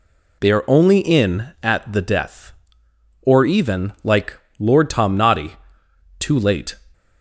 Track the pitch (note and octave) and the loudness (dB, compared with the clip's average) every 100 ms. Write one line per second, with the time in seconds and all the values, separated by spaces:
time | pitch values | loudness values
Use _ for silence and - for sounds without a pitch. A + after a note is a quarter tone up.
0 | _ _ _ _ G2+ G#2 - C#3+ F3+ G3 | _ _ _ _ 0 0 2 2 4 2
1 | - D#3 G2+ F2+ B2+ _ A#2 A2 - G2+ | 2 0 0 -2 -8 _ -6 -6 -4 -6
2 | F2+ F#2+ C#2 - - - _ _ _ _ | -2 -4 -6 -16 -20 -20 _ _ _ _
3 | _ _ - C3 C3 G3+ C3+ F#2 G2 - | _ _ 2 2 4 0 -2 -4 -6 -8
4 | A2 G#2 - - _ _ G#2+ C#3+ D3+ - | 0 0 -2 -20 _ _ 0 2 2 -2
5 | G#2 G2 A2+ G#2 D2+ - - _ _ _ | -2 0 0 0 -6 -18 -20 _ _ _
6 | _ - - D3 G2+ F2 - - _ _ | _ -14 -4 -2 0 -2 -8 -18 _ _
7 | _ _ | _ _